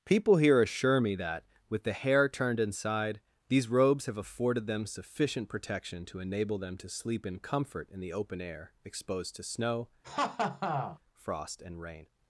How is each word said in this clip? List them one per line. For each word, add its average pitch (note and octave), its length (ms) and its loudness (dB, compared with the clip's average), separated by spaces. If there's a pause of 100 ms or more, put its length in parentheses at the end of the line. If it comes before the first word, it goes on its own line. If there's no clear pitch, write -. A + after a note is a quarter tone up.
People G#3 320 6
here D3 240 8
assure C3 380 4
me G#2 160 2
that, E2+ 280 -6 (260)
with G#2+ 140 -2
the A2 100 0
hair C#3 340 4
turned B2 320 0
inside, G#2+ 640 -2 (280)
these C3 180 2
robes C3+ 380 4
have G#2 120 -4
afforded A#2+ 480 -2
them G#2+ 200 -2
sufficient A#2 640 -4
protection F#2 560 -6
to - 140 -10
enable G2+ 380 -2
them F#2+ 200 -6
to - 120 -14
sleep - 360 -6
in F#2 140 -6
comfort C3+ 520 -4
in F#2+ 80 -12
the F2+ 140 -8
open F#2+ 280 -6
air, E2 320 -10 (120)
exposed F#2 500 -6
to - 80 -12
snow, A#2 460 -4 (1200)
frost, - 500 -8
and E2+ 180 -12
rain. D#2+ 260 -14 (220)